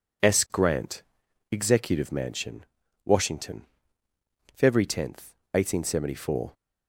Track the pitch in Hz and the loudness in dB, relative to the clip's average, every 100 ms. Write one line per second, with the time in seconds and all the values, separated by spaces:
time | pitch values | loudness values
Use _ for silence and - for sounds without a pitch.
0 | _ _ 107 101 - - 92 69 - - | _ _ 4 4 0 0 2 0 -6 -14
1 | _ _ _ _ _ 104 104 117 - 82 | _ _ _ _ _ -6 2 2 4 -2
2 | 69 71 64 57 - 57 - _ _ _ | 0 -4 -6 -8 -10 -14 -20 _ _ _
3 | - 98 - 78 - 55 - _ _ _ | 2 2 2 -6 -10 -14 -16 _ _ _
4 | _ _ _ _ _ - 131 117 101 - | _ _ _ _ _ 2 4 4 0 -4
5 | 67 - - _ _ 92 95 90 80 80 | -6 -10 -20 _ _ -2 0 -2 -2 -2
6 | 73 69 - 65 60 _ _ _ | -2 -6 -4 -4 -4 _ _ _